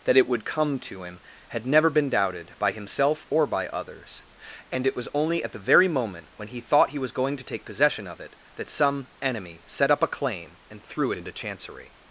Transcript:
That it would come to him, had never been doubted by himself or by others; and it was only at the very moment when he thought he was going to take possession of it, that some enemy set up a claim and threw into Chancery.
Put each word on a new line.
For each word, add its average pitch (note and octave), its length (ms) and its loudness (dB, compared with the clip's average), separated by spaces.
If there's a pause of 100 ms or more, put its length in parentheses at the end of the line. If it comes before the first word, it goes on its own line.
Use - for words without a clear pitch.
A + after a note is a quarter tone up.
That C3 120 6
it B2 100 6
would A#2+ 180 -2
come D3 340 0
to F#2+ 240 -10
him, F2+ 180 -12 (280)
had A#2 180 -6
never D#3 240 6
been D3 180 2
doubted F#2+ 480 -2
by G2+ 140 2
himself C#3 580 -2
or D3+ 160 4
by F#2+ 220 -2
others; - 560 -10 (480)
and B2+ 160 0
it C3 80 0
was A#2+ 180 -4
only D#3+ 300 0
at - 80 -6
the A2+ 80 -10
very D3 280 6
moment A2+ 500 -2
when G#2+ 100 -10
he A#2+ 120 -10
thought C#3+ 300 4
he D3 80 -8
was C3 140 -2
going C3+ 260 0
to C3+ 60 -12
take - 240 -8
possession A2+ 400 0
of E2+ 120 -10
it, D#2 160 -14 (200)
that G#2+ 120 -8
some C#3+ 420 0 (120)
enemy G2 460 -4
set C#3 240 2
up C#3+ 100 4
a D#3+ 60 2
claim F2 500 -6 (140)
and G#2+ 100 -14
threw C#3 360 -2
into F2 160 -8
Chancery. E2 640 -10 (160)